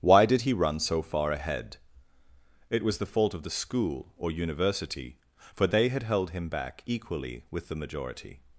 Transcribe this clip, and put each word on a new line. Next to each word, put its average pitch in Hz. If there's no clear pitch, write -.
Why 95
did 117
he 131
run 80
so 80
far 76
ahead? 71
It 113
was 107
the 104
fault 107
of 80
the 82
school 85
or 85
university, 80
for 98
they 110
had 131
held 101
him 87
back 71
equally 71
with -
the 82
majority. 67